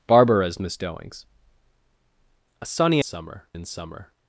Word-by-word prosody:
BARBARA'S 115 -8 +5
MISDOINGS. 90 -4 -9 1.4
A - - -12
sunny 165 -3 +2
summer 85 -10 -11
in 85 +1 -15
summer. 80 -2 -14
90 Hz, 100 wpm, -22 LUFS, 85-120 Hz, 1.4 s, BARBARA'S